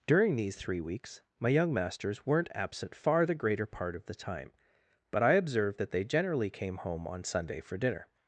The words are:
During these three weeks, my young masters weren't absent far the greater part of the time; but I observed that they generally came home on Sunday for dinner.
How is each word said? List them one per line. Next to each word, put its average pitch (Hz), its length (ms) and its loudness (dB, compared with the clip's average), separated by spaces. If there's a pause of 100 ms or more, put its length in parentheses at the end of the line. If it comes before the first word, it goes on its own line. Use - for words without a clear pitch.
During 185 300 6
these 101 200 -2
three 90 260 -4
weeks, 82 400 -8 (180)
my 120 100 2
young 160 240 4
masters 98 520 -2
weren't 160 280 2
absent - 400 -6
far 160 320 4
the 170 80 0
greater 107 320 0
part 87 300 -6
of 87 100 -10
the 98 80 -8
time; 80 380 -8 (580)
but 104 140 2
I 127 100 6
observed 120 460 2
that 101 140 -2
they 92 120 0
generally 151 460 0
came 92 300 -6
home 85 280 -4
on 92 160 -8
Sunday 82 380 -4
for - 160 -8
dinner. 110 320 -2 (180)